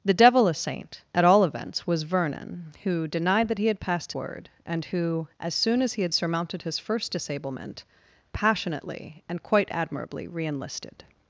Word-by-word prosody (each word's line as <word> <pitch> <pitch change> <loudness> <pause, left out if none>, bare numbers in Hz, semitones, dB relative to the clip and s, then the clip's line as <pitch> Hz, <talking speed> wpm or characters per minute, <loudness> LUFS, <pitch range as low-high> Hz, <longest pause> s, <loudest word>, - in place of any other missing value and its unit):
The 195 - +4
devil 245 +1 +9
a 170 - +2
saint, - - -7
at 175 - +4
all 190 +4 +9
events, 170 - -3
was 170 -3 0
Vernon, 170 -1 -3
who 170 -5 -1
denied 185 +8 +2
that 225 -3 -2
he 215 - +2
had 215 -3 +1
passed 175 -3 -3
word, - - -8 0.2
and 165 -2 -4
who, 165 -3 -2
as 170 0 -4
soon 235 +3 +3
as 250 - 0
he 205 - -2
had 175 -3 -1
surmounted 170 +1 -1
his 165 -2 -2
first 220 +1 -3
disablement, 140 -6 -7 0.5
passionately 180 -5 -2
and 175 0 -6
quite 210 -2 +3
admirably 165 -4 -5
re 165 -2 -6
enlisted. 145 -3 -7
175 Hz, 175 wpm, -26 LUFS, 165-200 Hz, 0.5 s, devil